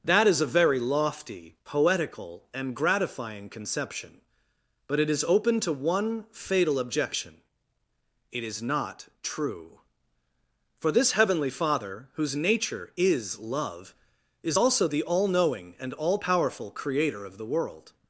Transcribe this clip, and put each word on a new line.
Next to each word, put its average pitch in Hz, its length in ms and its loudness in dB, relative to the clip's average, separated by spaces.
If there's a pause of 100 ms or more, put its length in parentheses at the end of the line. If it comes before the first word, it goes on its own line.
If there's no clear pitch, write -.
That 202 240 6
is 160 140 4
a 156 40 4
very 143 340 4
lofty, 120 840 -2
poetical, 147 800 0 (100)
and 131 220 -6
gratifying 127 760 -2
conception, - 720 -8 (680)
but 143 120 0
it 151 100 2
is 147 140 0
open 208 380 2
to 175 100 -2
one 202 600 -2
fatal 170 480 0
objection 123 640 -4 (920)
it 120 120 -6
is 107 180 -6
not 117 460 -4 (140)
true. 98 580 -6 (1000)
For 160 120 2
this 233 200 4
Heavenly 180 380 4
Father, 127 640 -2
whose 147 220 -2
nature 151 600 -2
is 156 440 0
Love, 110 540 -6 (480)
is 165 160 0
also 214 320 4
the 147 160 0
All 180 240 2
knowing 156 520 2
and 131 160 -6
All 175 240 0
powerful 160 540 0
Creator 135 540 -2
of 98 140 -12
the 110 80 -8
world. 113 460 -4 (180)